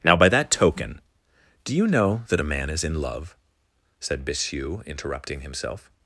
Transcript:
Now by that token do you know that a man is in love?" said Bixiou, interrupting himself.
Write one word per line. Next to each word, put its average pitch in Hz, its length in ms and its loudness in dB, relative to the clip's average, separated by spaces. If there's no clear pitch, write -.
Now 85 120 8
by 90 140 8
that 135 220 2
token - 500 2
do 127 120 -6
you 196 100 2
know 117 440 2
that - 100 0
a 76 40 -2
man 71 280 -4
is 76 120 -4
in 78 180 -2
love?" 67 340 -8
said 67 260 -8
Bixiou, 73 640 -6
interrupting 69 540 -10
himself. - 500 -12